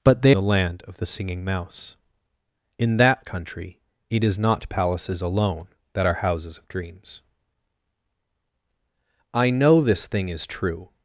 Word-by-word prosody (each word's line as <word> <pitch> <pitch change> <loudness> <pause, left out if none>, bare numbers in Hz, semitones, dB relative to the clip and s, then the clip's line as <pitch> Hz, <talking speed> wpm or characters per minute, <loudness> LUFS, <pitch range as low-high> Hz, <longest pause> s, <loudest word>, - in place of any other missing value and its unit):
But 130 -2 +6
they 135 0 +9
the 95 - +1
land 95 -3 0
of 95 - -18
the - - -5
Singing 90 -4 -5
Mouse. 95 -1 -6 0.8
In 115 -1 +1
that 130 +2 +5
country 90 0 -11 0.3
it 115 0 0
is 105 -3 +2
not 110 -1 0
palaces 90 -2 -2
alone 90 -2 -2 0.3
that 95 -2 0
are 85 -1 +2
Houses 85 -3 -3
of - - -29
Dreams. 95 +2 -11 2.1
I 125 +1 +3
know 150 +6 +6
this 105 - +1
thing 95 -4 -3
is 80 -2 -6
true. 85 -3 -6
95 Hz, 145 wpm, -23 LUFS, 90-110 Hz, 2.1 s, they